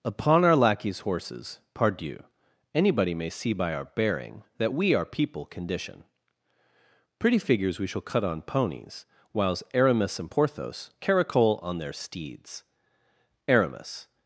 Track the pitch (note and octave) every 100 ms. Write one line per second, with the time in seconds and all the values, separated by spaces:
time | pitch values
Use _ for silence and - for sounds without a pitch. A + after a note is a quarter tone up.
0 | B2 - D3+ E3 F3 D#3 A#2 G#2 G#2+ F#2
1 | G#2 F2 - A#1+ - - _ - A2+ F#2
2 | D#2 A#1+ - _ _ _ _ D3 G3 A#2+
3 | F2+ E2 E2 - A#2+ G2 F2 D2 C#2 -
4 | A2 D2 A1+ - _ _ A2 C#3 G3 A#2
5 | E2 - D3 D#2 D2 - F2 F2 - -
6 | - _ _ _ _ _ _ _ _ _
7 | _ _ A3+ A#3 - A2 F#2+ E2+ F#2+ F#2+
8 | - A#2+ G2+ D#2+ - C3+ A2 B1+ G1+ -
9 | _ _ _ A2 F#2+ F2+ - B2+ C3 A#2
10 | G2 - E2+ - D3 - B1 - - _
11 | - F#3+ F3 C3+ A2+ G#2+ F2+ F2 D2 -
12 | - F2+ D2 A#1 - - _ _ _ _
13 | _ _ _ _ - A#2+ E2 B1 - -
14 | - _